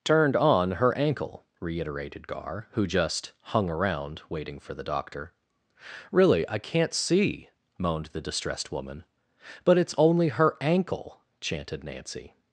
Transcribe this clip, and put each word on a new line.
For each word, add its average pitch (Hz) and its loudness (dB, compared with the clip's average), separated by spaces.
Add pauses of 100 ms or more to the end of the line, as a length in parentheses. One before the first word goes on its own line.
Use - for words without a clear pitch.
"Turned 156 4
on 95 4
her 120 2
ankle," - -2 (140)
reiterated 76 -6
Gar, 73 -8
who 101 2
just 85 -2
"hung 104 0
around" 78 -2
waiting 73 -8
for - -12
the 71 -10
doctor. 71 -6 (760)
"Really, 147 4
I 110 -6
can't 160 0
see" - 0 (280)
moaned 80 -2
the 80 -8
distressed - -6
woman. 69 -8 (600)
"But 180 6
it's 175 0
only 165 6
her 156 2
ankle," - -2 (180)
chanted 73 -6
Nancy. 65 -12 (180)